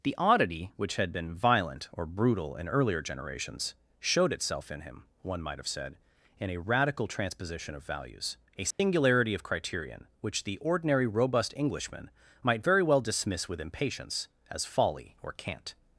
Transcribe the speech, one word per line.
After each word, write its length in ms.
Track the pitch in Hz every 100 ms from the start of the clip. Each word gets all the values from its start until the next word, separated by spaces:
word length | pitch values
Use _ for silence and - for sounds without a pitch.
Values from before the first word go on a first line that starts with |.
The 120 | 143 -
oddity, 540 | 180 233 104 82 92 -
which 180 | 101
had 160 | - 92
been 240 | 85 82
violent 520 | 85 120 117 82 67 -
or 140 | - 82
brutal 480 | 92 123 104 76
in 120 | 60 85
earlier 360 | 139 123 82
generations, 720 | 73 67 71 65 - - - - _ _
showed 340 | - 170 180
itself 380 | 101 - 71 -
in 100 | 73
him, 240 | 78 - - _
one 220 | - 90
might 160 | 76 71
have 80 | 65
said, 300 | - 69 - _ _ _ _
in 100 | 101
a 80 | 87
radical 500 | 92 123 143 135 107
transposition 680 | - 92 - 85 82 -
of 80 | 73
values, 540 | - 73 64 50 - - _ -
a 60 |
singularity 720 | 95 - 196 170 135 123 113
of 80 | 95
criterion, 640 | - 85 - 90 67 57 - _
which 220 | 110 -
the 140 | - 98
ordinary 480 | 156 175 160 135
robust 480 | 123 104 131 123 107
Englishman 540 | - 143 82 - - - _ - _
might 220 | 127 117
very 180 | 160 190
well 200 | 165 139
dismiss 500 | 110 - 107 87 -
with 100 | 85
impatience 680 | 78 - 85 - 62 - - _ _
as 140 | 80
folly 540 | - - 107 69 57 _
or 120 | -
cant. 420 | - - 80 - - _